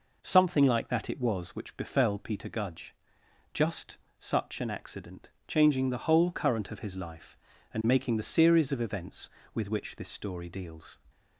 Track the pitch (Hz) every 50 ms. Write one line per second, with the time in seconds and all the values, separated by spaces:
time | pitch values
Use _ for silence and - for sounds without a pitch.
0 | _ _ _ _ - - - 185 185 175 - 151 139 135 120 113 127 - 131 127
1 | - - - 156 123 117 101 92 87 - - 110 - - _ - 110 - - 139
2 | 127 110 101 101 - - 107 - - 104 - 110 104 92 82 - - - _ _
3 | _ _ _ _ _ _ _ _ _ _ _ - 151 170 - - - - - -
4 | _ _ _ _ - - - 135 - - - - 123 113 104 - _ - - 98
5 | 87 87 92 - - - _ _ _ - - 156 151 151 139 131 131 131 123 117
6 | - - 160 165 175 175 175 - - 143 117 113 101 - 110 - - 104 92 95
7 | 90 82 85 85 - - - _ _ _ _ _ _ _ - 113 110 113 131 135
8 | - - 113 107 107 - - - 160 165 170 165 151 - 139 117 120 110 - 90
9 | 85 98 - - - - _ - - - _ 113 104 101 107 101 - - - -
10 | 92 - - - - 101 90 87 87 87 87 98 92 82 80 80 - - - _
11 | _ - _ _ _ _ _